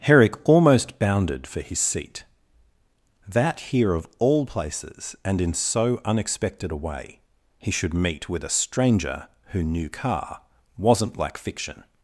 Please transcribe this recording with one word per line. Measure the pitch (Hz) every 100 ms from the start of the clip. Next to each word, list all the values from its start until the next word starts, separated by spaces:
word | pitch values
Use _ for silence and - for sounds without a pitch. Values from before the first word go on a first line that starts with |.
Herrick | - 147 110 - -
almost | 160 160 123 - -
bounded | 101 101 90 67
for | - 85
his | 78 -
seat. | - - 73 - - _ _ _ _ _ _ _ _ _ -
That | 104 143 -
here | - 127 107
of | 82 - _
all | 123 151 135
places | 104 78 - - - - - 95
and | 95
in | 87
so | 78 - 113 120 123 -
unexpected | 110 - - 101 - 82
a | 76
way, | 78 69 50 - _ _ _ _
he | 107
should | - 90
meet | 85 90 76 -
with | 85
a | -
stranger | - - - 127 107 69 69 - _ -
who | 98
knew | 80 82 76
Carr, | - 127 85 - - _ _ _ -
wasn't | 104 107 101 -
like | 73 -
fiction. | - - - - - _